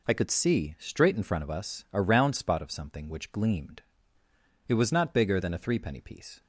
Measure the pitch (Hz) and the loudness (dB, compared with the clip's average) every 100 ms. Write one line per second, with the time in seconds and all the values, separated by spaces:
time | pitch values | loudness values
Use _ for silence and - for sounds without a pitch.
0 | - 113 139 - 170 147 73 78 - - | 0 0 0 2 2 2 0 -8 -12 4
1 | 170 202 - 85 73 78 - - _ 95 | 4 4 -2 -2 -2 -6 -8 -14 _ -2
2 | 95 117 139 131 - 80 76 - 71 78 | 4 4 4 0 -2 -2 -2 -12 -12 -12
3 | 76 80 - 104 110 92 69 - _ _ | -10 -10 -8 -2 0 0 -4 -18 _ _
4 | _ _ _ _ _ _ - 113 117 165 | _ _ _ _ _ _ -2 2 4 2
5 | 165 123 101 95 87 85 - 117 - 69 | 2 2 2 2 0 -4 -2 -2 -4 -12
6 | - - - - | -14 -18 -18 -20